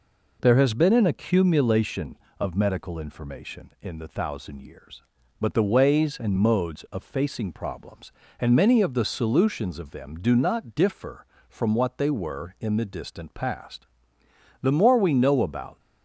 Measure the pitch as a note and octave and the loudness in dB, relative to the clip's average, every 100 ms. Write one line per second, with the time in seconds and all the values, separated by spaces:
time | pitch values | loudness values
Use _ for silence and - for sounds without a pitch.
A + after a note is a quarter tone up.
0 | _ _ _ _ B2+ B2 C3+ A2+ F3+ A#3+ | _ _ _ _ 4 6 4 4 4 4
1 | G3 A#2 - F3+ F#3 D#3 B2 A2 A2 - | 2 0 0 2 4 4 4 2 2 -4
2 | D#2 - _ _ G2+ F2 G2+ F#2 - E2 | -8 -12 _ _ -4 0 0 0 -6 -8
3 | D2+ - D2 C2+ - - C2+ _ G2 D#2+ | -8 -10 -12 -12 -14 -16 -20 _ -12 -10
4 | D#2 - D#2+ C#2+ - C#2+ C2+ - - - | -10 -6 -6 -6 -12 -14 -16 -20 -20 -20
5 | _ _ _ _ G#2+ - G#2 A#2+ C#3 D3 | _ _ _ _ -2 0 2 4 4 4
6 | D#3 - A2+ F#2+ A2 A2 E2+ D#2 - F#2+ | 0 -2 -2 2 2 2 -2 -8 -12 -12
7 | _ - C#3+ - G2+ - D#2+ B1+ - - | _ -4 -4 -4 -8 -6 -8 -8 -16 -20
8 | - _ - - A#2+ B2 G#3+ B3 F3+ B2 | -20 _ -20 -4 2 4 4 4 2 0
9 | G#2+ - A2 C3 G#3+ - F#2+ D2 C#2+ D2 | -4 -2 0 2 0 -2 -6 -6 -12 -12
10 | C2+ E2 G#2 A#2+ D#3+ A#3 B2+ B2 G3 - | -12 -4 2 2 2 -4 -8 0 0 0
11 | D#2 - - _ _ - A2+ A2 B2+ - | -14 -14 -20 _ _ -4 0 0 -2 -2
12 | C#3+ C3 D#2+ C#2 E2+ _ A2+ G#2+ G#2+ F#2 | -2 -2 -6 -6 -10 _ -2 -2 -2 -8
13 | C#2+ - D#2+ - C3 E2 - - _ _ | -10 -12 -14 -8 -6 -6 -12 -20 _ _
14 | _ _ _ _ _ _ C3 D3 A3 B3+ | _ _ _ _ _ _ 0 4 4 4
15 | F#3+ C3+ C3 C#3+ F2+ C#2 C2 - _ _ | 2 2 2 2 -2 -4 -12 -18 _ _